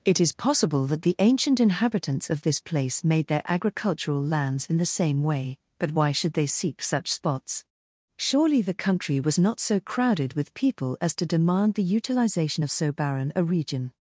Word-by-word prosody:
It 190 -4 +4
is 170 -4 +4
possible 160 - +1
that 155 +3 -2
the 175 +1 +2
ancient 255 +5 +4
inhabitants 200 - +1
of 155 -3 -1
this 150 -2 +1
place 135 -1 -3
made 160 -2 +2
their 150 -1 0
agricultural 175 -5 -1
lands 140 -2 -1
in 165 - 0
the 170 -1 0
same 150 -6 +1
way. 135 -3 -2 0.2
But - - -2
why 155 -2 +2
should 150 +3 -1
they 155 -3 0
seek 145 +1 -3
such 145 -2 -2
spots'? 145 -6 -3 0.5
Surely 285 -3 +3
the 190 -1 -3
country 175 -6 -1
was 150 +2 0
not 200 +6 +2
so 210 -4 +1
crowded 205 - 0
with 145 -1 -4
people 140 - -1
as 170 -2 0
to 175 - -2
demand 180 +5 +2
the 200 -1 0
utilization 220 - 0
of 145 -2 -2
so 155 -4 0
barren 140 -1 -3
a 185 - +2
region. 140 -7 -2
165 Hz, 185 wpm, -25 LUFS, 145-195 Hz, 0.5 s, It